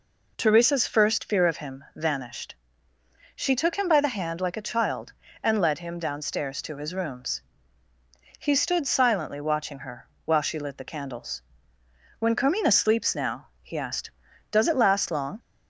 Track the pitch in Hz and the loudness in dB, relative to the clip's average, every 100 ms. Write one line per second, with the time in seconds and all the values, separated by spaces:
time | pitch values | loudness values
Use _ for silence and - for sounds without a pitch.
0 | _ _ _ - 220 214 240 277 - 226 | _ _ _ 0 6 6 6 0 2 4
1 | 214 - - 190 175 156 143 135 135 - | 4 2 -2 2 2 0 -8 -10 -16 -4
2 | 156 139 120 - - - _ _ _ _ | -2 -2 -6 -12 -14 -16 _ _ _ _
3 | _ _ - - - 262 339 359 381 302 | _ _ -20 -6 -2 2 2 0 4 4
4 | 277 214 165 170 180 - - 170 185 123 | 4 -2 -4 -2 -2 -4 -4 0 0 -2
5 | 120 _ - - 226 220 165 147 170 175 | -8 _ -20 -4 0 2 2 0 -4 -4
6 | 160 147 - 180 139 139 - 143 151 180 | -4 -4 -4 -4 -4 -6 -8 -8 -6 -4
7 | 165 127 123 - _ _ _ _ _ _ | -4 -6 -8 -8 _ _ _ _ _ _
8 | _ _ _ - - 285 - 349 277 - | _ _ _ -6 0 0 2 0 0 2
9 | 247 196 151 143 151 151 - 139 135 120 | 2 2 -2 -4 0 0 -2 -10 -10 -12
10 | - _ - 156 147 156 147 - 127 156 | -16 _ 2 2 2 -4 -6 -8 -8 -6
11 | 139 123 - - _ - _ _ _ _ | -6 -8 -8 -12 _ -20 _ _ _ _
12 | _ _ 226 226 269 392 381 - 214 226 | _ _ 0 2 2 4 2 2 2 2
13 | - 160 123 127 - _ - 160 127 - | 0 -2 -4 -4 -12 _ -8 -6 -4 -8
14 | - _ _ - _ 214 247 262 214 202 | -10 _ _ -20 _ 2 4 4 4 4
15 | - 151 139 208 _ _ | 0 -2 -4 -8 _ _